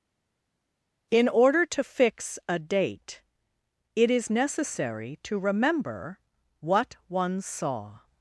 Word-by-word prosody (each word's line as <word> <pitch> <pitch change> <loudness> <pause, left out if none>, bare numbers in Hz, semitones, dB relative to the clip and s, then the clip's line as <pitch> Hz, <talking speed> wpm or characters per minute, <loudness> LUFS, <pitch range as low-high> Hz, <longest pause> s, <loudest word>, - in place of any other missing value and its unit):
In 230 +2 +6
order 270 +8 +6
to 280 -3 -2
fix 250 -3 0
a 175 -1 0
date 160 - -3 0.7
it 235 +2 +5
is 245 -3 +1
necessary 215 - -2
to 210 - -4
remember 205 - -1 0.4
what 195 +9 0
one 185 +1 -2
saw. 115 - -7
200 Hz, 100 wpm, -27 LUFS, 170-250 Hz, 0.7 s, In